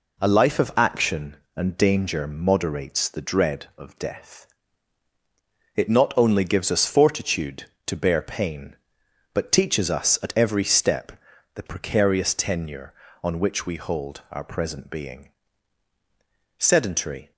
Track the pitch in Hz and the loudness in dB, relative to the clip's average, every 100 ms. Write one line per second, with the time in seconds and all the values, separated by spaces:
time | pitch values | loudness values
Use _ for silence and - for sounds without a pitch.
0 | _ _ 98 101 139 - 139 - 117 - | _ _ 4 6 6 2 0 2 2 2
1 | - 80 73 73 _ - 92 85 101 98 | -4 -4 -8 -14 _ -4 -4 2 4 4
2 | 95 80 73 73 90 95 85 73 67 - | 0 -4 -4 -2 2 2 0 -4 -6 -6
3 | - - 71 92 82 69 - - 71 _ | -6 -6 -2 2 2 0 -12 -18 -18 _
4 | 73 - - - - _ _ _ _ _ | -8 -8 -20 -20 -20 _ _ _ _ _
5 | _ _ _ _ _ _ _ - 104 117 | _ _ _ _ _ _ _ -2 4 4
6 | 139 - 117 101 90 98 90 87 - 139 | 4 4 4 4 4 0 2 -2 2 4
7 | 147 147 - - 73 67 - _ - 85 | 4 4 -6 -4 -4 -10 -20 _ -10 -2
8 | 95 82 - - 92 73 71 - _ _ | 0 0 -2 -6 -6 -6 -14 -20 _ _
9 | _ _ _ - - - 190 - 87 78 | _ _ _ -4 2 2 2 -2 0 -2
10 | - - - - 113 104 95 - - 71 | 0 -2 0 2 2 2 0 2 2 -2
11 | - - _ - _ - - 92 - 110 | -6 -20 _ -20 _ -14 -12 -12 -2 2
12 | 101 95 90 - - 85 80 69 67 _ | 2 2 0 -4 -2 -4 -4 -10 -14 _
13 | - _ 87 85 98 - - 82 - 80 | -20 _ -4 0 -2 -2 -8 -8 -4 -6
14 | 71 71 _ 71 71 - 80 73 - 80 | -6 -14 _ -12 -8 -6 -6 -6 -10 -10
15 | 69 65 71 _ _ _ _ _ _ _ | -10 -14 -20 _ _ _ _ _ _ _
16 | _ _ _ _ _ _ - 170 110 87 | _ _ _ _ _ _ 2 2 2 -6
17 | 80 67 - | -6 -10 -12